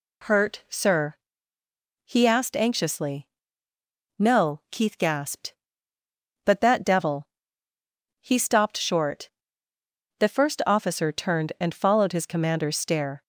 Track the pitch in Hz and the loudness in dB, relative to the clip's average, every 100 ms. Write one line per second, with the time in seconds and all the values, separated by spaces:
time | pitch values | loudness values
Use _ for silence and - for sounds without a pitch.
0 | _ _ - 208 208 - _ - 208 170 | _ _ 0 2 2 -4 _ -2 0 2
1 | 147 - _ _ _ _ _ _ _ _ | -2 -8 _ _ _ _ _ _ _ _
2 | _ 240 240 233 254 - 226 233 160 - | _ 2 2 2 -2 -2 -2 -2 -6 -4
3 | 151 143 - _ _ _ _ _ _ _ | -6 -8 -14 _ _ _ _ _ _ _
4 | _ - 214 247 160 147 _ - 214 - | _ 0 2 4 2 -2 _ -4 -4 0
5 | 165 147 147 - - _ _ _ _ _ | -2 -2 -6 -12 -14 _ _ _ _ _
6 | _ _ _ _ - 196 226 254 - 185 | _ _ _ _ -2 2 2 2 2 0
7 | 170 143 - _ _ _ _ _ _ _ | 0 -4 -10 _ _ _ _ _ _ _
8 | _ _ - 240 - 226 208 - - 175 | _ _ -2 -2 2 2 2 -4 -2 -2
9 | 147 - - _ _ _ _ _ _ _ | -2 -6 -16 _ _ _ _ _ _ _
10 | _ _ 214 - 302 - - 208 185 - | _ _ 0 2 0 0 0 0 0 -2
11 | 156 - - 165 156 - 170 - 196 214 | -4 -2 -2 -2 -2 -4 -4 0 2 4
12 | 196 170 - 170 160 160 151 - - 160 | 2 -2 -4 -2 0 0 -2 -4 -2 -2
13 | 143 139 | -2 -8